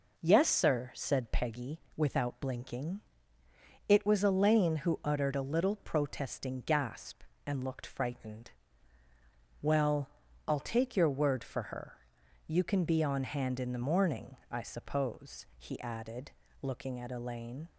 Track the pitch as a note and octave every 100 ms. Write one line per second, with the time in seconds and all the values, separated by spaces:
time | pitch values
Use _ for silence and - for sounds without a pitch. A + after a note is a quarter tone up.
0 | _ _ E3 G#3+ D#4+ - D#3 B2 B2+ -
1 | - C#3 A#2+ - B2 A2+ B2 D#3+ - -
2 | D3 D3 B2 - C3+ A#2+ - A#2+ D3+ G3+
3 | _ _ _ _ - - - - - G#3
4 | G3+ G#3 G3+ F#3 G3+ A3+ F3 D#3 E3+ D#3+
5 | D3 C#3+ C#3 C#3 C3+ D#3+ F#3+ G#3 - D#3
6 | D3 - C#3 - C3 C3 A#2 D3+ B2+ -
7 | - - - _ - C#3+ C3 B2 - -
8 | B2 B2 A2 G#2+ A#2 - _ _ - -
9 | - - - _ _ - D3 D#3 D3+ D3
10 | C#3 _ _ - - D3 - A#3 C4 -
11 | D#3+ C3+ D3 B2+ - A#2+ A2+ - - -
12 | _ _ _ - - D#3+ F3 F#3+ E3 D#3+
13 | D3+ C#3 B2+ C#3+ C3 B2+ B2 B2 B2+ F3+
14 | F#3 A#2+ - B2+ - A#2+ - A#2+ - C#3+
15 | C3+ - C#3+ - - - - C#3+ A#2+ A2+
16 | A2 A#2+ C#3+ - _ - C3+ C3 C3+ B2
17 | B2 B2 A#2+ A#2+ A#2 C3 E3